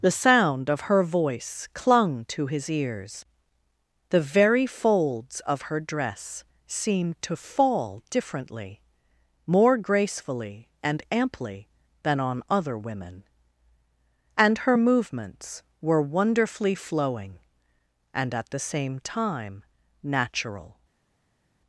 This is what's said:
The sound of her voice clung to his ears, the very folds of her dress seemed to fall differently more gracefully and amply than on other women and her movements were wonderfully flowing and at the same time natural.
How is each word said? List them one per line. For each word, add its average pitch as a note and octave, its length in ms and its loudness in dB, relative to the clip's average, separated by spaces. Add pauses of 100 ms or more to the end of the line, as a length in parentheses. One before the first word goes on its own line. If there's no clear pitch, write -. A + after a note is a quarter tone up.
The F#3 100 4
sound F3 560 4
of D3 220 -2
her G3 140 6
voice D#3+ 720 -2
clung F#3 500 2
to D3 220 -4
his C#3+ 240 -6
ears, A#2+ 520 -6 (840)
the F3+ 120 6
very G#3 440 4
folds D#3 760 0
of C#3+ 220 -4
her D#3 160 -4
dress D3 640 -6 (220)
seemed F3 560 -2
to - 140 -6
fall D3+ 760 -2
differently A2+ 720 -8 (640)
more A3 320 4
gracefully C3+ 920 -4 (120)
and D3+ 300 -2
amply B2 560 -4 (340)
than D3 180 2
on B2+ 300 -2
other D3+ 280 0
women G2 480 -12 (1120)
and A3 220 4
her B3+ 180 4
movements A#3 880 0 (180)
were D#3 200 4
wonderfully G3+ 720 0
flowing B2 640 -4 (720)
and C3 200 -2
at A#2 180 -6
the C#3 80 -6
same C3+ 400 -4
time B2 640 -6 (380)
natural. A#2+ 760 -4 (880)